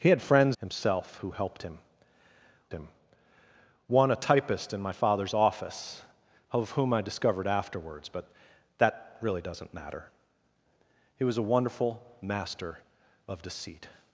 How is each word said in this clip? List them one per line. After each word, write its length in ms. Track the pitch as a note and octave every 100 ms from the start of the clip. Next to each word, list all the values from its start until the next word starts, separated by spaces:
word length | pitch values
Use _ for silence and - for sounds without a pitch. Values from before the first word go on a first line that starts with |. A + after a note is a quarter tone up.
He 80 | E3+
had 100 | D#3
friends 380 | - C#3 C#3 B2
himself 580 | F#2+ - G#2+ F#2 - -
who 80 | G2
helped 320 | F2 F#2+ -
him 160 | F2 D#2+ _ _ _ _ _ _ _ _ _
him 160 | E2+ D2+ _ _ _ _ _ _ _ _ _ -
one 240 | B2 C3+
a 40 | A#2
typist 560 | - C#3+ - G2 -
in 80 | G2+
my 120 | G2
father's 420 | F#2 A2 G2+ G2
office, 680 | A2 G#2+ - E2+ - - - - _ _ _ _
of 180 | B2 A2
whom 220 | - C3
I 80 | A2+
discovered 480 | G2 - A#2+ F#2+ F#2+
afterwards 600 | G2+ - F#2+ D#2+ D2+ -
but 220 | F2+ - _ - _ _ _
that 380 | A2+ - - -
really 200 | A2+ F2+
doesn't 340 | F2 E2 -
matter. 360 | D#2+ D2 D2 - _ _ _ _ _ _ _ _ _ _ _
He 60 |
was 140 | B2+ A#2
a 40 |
wonderful 580 | G#2 B2 B2 - A#2+ A2+ - -
master 560 | G2 G2+ - - F2 - _ _ _ _ -
of 160 | F#2
deceit." 460 | F2+ - - E2 - - _